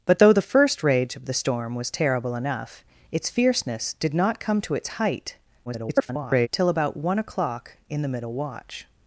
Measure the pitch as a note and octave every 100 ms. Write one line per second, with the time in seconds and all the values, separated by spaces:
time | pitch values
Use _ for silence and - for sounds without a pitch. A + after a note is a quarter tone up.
0 | - F3+ G#3 G#3 - C4+ C#4+ - D3+ B2+
1 | B2+ C3 C3 B2+ - A#2+ A#2 A#2+ A#2+ -
2 | D3+ B2+ A#2+ A#2+ C3+ A#2+ A#2 - _ _
3 | _ D#3+ - - B3 B3 - A2 - -
4 | D#3 D#3 G3 A#3 - G#3+ - D3 - -
5 | A3 B2+ - - _ _ B2 A#2+ A2+ C4+
6 | - B2+ C3 B2+ A#2+ - F3+ D#3+ D3 -
7 | D#3+ G3+ A3 - D3 A#2+ - - _ D3
8 | C#3+ B2 A#2 A#2+ D3 A#2 - - - _